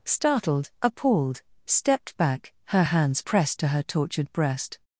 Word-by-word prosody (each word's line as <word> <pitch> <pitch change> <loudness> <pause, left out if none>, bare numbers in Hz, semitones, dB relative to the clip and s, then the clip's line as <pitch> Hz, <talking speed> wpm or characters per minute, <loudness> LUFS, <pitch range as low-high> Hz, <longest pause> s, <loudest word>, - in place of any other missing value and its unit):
Startled, 195 - +1
appalled, 220 - +1 0.2
stepped 275 -1 +2
back, 140 -7 -1
her 190 -3 +3
hands 155 -5 +2
pressed 165 -11 +1
to 155 - 0
her 145 0 0
tortured 150 -2 -3
breast. 140 -5 -2
155 Hz, 130 wpm, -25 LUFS, 140-200 Hz, 0.2 s, her